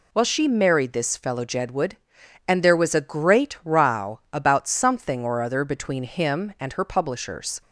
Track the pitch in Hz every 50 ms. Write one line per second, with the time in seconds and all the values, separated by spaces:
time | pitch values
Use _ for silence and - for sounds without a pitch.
0 | _ _ _ 214 247 - - - 311 294 240 214 196 185 165 151 131 123 - 120
1 | 120 - - - - 135 123 123 123 - - 123 123 120 123 139 151 196 - _
2 | _ _ _ _ - - _ _ _ - 185 185 170 175 175 165 170 156 - 156
3 | 143 - - 151 151 175 202 247 285 - - - _ 160 156 160 147 131 113 107
4 | 98 101 110 - _ _ - 120 139 139 139 135 - - - - - 254 254 233
5 | - - 135 123 120 120 120 120 120 120 127 135 143 139 143 - - - 139 131
6 | 127 123 - - 165 147 139 160 202 214 196 _ 135 131 - - 190 - - 190
7 | 170 147 123 - - - 90 - - - - - _ _